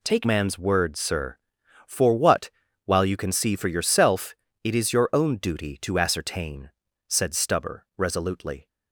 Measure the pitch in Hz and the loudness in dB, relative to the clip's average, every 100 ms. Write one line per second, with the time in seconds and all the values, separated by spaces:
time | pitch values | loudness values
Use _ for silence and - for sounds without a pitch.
0 | - 233 113 107 98 92 92 98 87 76 | 0 0 2 0 0 -2 0 2 0 -4
1 | - 82 65 - _ _ _ - _ - | -4 -4 -4 -12 _ _ _ -20 _ 2
2 | 123 113 165 120 - _ _ _ - 95 | 4 6 6 4 0 _ _ _ 0 2
3 | 98 98 95 - 113 98 98 85 - - | 2 0 -2 -2 -2 -2 -2 -2 0 4
4 | 151 95 - - _ _ 110 117 110 120 | 4 2 -6 -16 _ _ -2 -2 0 2
5 | 120 143 156 117 92 78 76 71 - 90 | 2 2 0 0 -4 -4 -8 -10 -2 0
6 | 87 - - - 80 69 67 _ _ _ | 0 -2 -6 -8 -8 -10 -16 _ _ _
7 | _ - 90 73 - 87 80 - _ - | _ -2 -2 -2 -2 -2 -4 -12 _ -4
8 | 92 90 85 90 80 69 _ _ _ | -2 -2 -4 -6 -8 -10 _ _ _